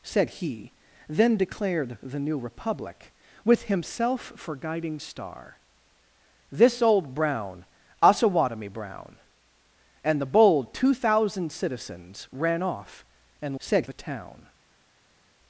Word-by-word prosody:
said - - +1
he, - - -8 0.3
Then 220 +9 +4
declared 175 - -2
the 135 +2 -8
new 150 +2 -2
Republic, 140 - -8 0.3
with 235 +1 +5
himself 235 +5 -2
for 155 - -9
guiding 160 +2 -6
star, 160 - -12 0.9
This 240 +2 +5
Old 195 - +3
Brown, 110 - -3 0.4
Osawatomie 160 - +4
Brown; 100 -2 -12 0.9
And 155 -1 +1
the - - -1
bold 145 - +5
two 265 +2 +3
thousand 215 - +1
citizens 95 - -8
ran 165 +5 -1
off 100 - -6 0.4
and 140 -2 -5
said - - +1
the - - -12
town. - - -12
160 Hz, 110 wpm, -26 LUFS, 130-215 Hz, 0.9 s, with